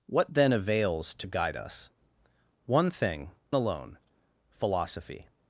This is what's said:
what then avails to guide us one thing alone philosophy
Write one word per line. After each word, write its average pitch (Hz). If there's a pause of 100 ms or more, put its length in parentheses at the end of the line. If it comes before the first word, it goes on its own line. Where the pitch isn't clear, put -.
what 156
then 143
avails 101
to -
guide 85
us - (760)
one 160
thing 80 (240)
alone 82 (500)
philosophy - (180)